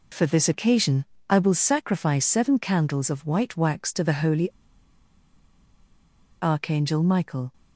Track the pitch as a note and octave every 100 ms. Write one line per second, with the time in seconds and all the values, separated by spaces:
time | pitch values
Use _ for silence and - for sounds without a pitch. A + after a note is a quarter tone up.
0 | _ - D#3+ E3 - D3+ A3+ A#3+ D3+ C3+
1 | - - - G3 F#3+ F3+ - C#4+ - F#3
2 | D#3 C#3+ - A3+ A#3+ C4+ - F#3 D3+ C#3+
3 | C3+ C#3 D3+ E3+ B3 - D#3+ D3 - -
4 | E3 C#3+ D#3+ D#3 F3 _ _ - _ _
5 | _ _ _ _ _ _ _ _ - _
6 | _ _ _ _ E3+ D3+ - D3+ D3 D#3
7 | F3 F#3 E3 C3+ B2+ _ _